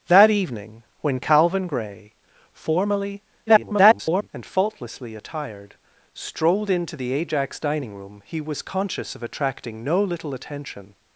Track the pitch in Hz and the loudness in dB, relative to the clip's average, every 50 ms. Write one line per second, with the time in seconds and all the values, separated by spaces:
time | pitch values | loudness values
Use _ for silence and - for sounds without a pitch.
0 | _ - 175 190 214 220 214 208 190 151 123 104 101 107 107 113 _ _ _ _ | _ 6 8 8 8 8 6 0 0 -2 -6 -8 -10 -12 -16 -20 _ _ _ _
1 | - 147 131 127 - - 156 151 165 175 180 190 185 175 156 123 107 104 101 101 | -2 -2 -2 0 2 4 6 6 6 4 2 -2 -4 -2 -4 -4 -4 -6 -10 -14
2 | 101 107 _ _ _ _ _ _ _ _ _ - - - 156 170 202 208 202 202 | -18 -20 _ _ _ _ _ _ _ _ _ -10 -4 -2 0 0 0 0 -2 -2
3 | 196 202 196 202 _ _ _ _ _ 220 226 208 - 190 208 208 185 214 - - | -2 -6 -8 -12 _ _ _ _ _ 4 4 4 4 0 2 6 8 8 6 6
4 | - 160 165 196 208 - - 127 113 - - 185 196 214 - - 123 113 - - | 2 0 0 0 -2 -4 -10 -12 -12 -2 0 0 0 0 -2 -8 -10 -10 -10 -10
5 | 127 113 110 110 - - - 156 147 123 107 101 101 104 - _ _ _ _ _ | -10 -10 -10 -10 -12 -8 -6 -6 -6 -6 -8 -12 -14 -18 -20 _ _ _ _ _
6 | _ _ _ - - - - - 160 165 185 208 214 196 185 175 175 - - 131 | _ _ _ -14 -14 -12 -4 2 2 4 4 2 2 0 0 0 0 -4 -6 -6
7 | 131 123 131 143 175 - 156 143 139 - - - - 147 151 156 135 110 101 98 | -4 -2 -2 -2 -2 -2 -2 -2 -2 -2 -6 -6 -2 -2 -2 -2 -4 -6 -10 -12
8 | 98 98 104 104 _ - - 160 147 151 147 - - - - 185 202 190 - - | -12 -12 -14 -18 _ -8 -6 -6 -4 -4 -6 -6 -8 -6 -4 -4 -2 -2 -4 -8
9 | 113 - - 117 120 117 - - 147 135 123 - - 120 110 110 117 139 165 190 | -8 -8 -8 -8 -8 -8 -4 -2 -2 -2 -2 -4 -10 -10 -10 -6 -4 -2 0 0
10 | 208 190 170 156 - 151 135 123 - - 147 143 143 - - 104 95 101 104 _ | 0 0 -4 -6 -6 -8 -8 -8 -8 -10 -10 -10 -10 -10 -12 -14 -16 -16 -20 _
11 | _ _ _ | _ _ _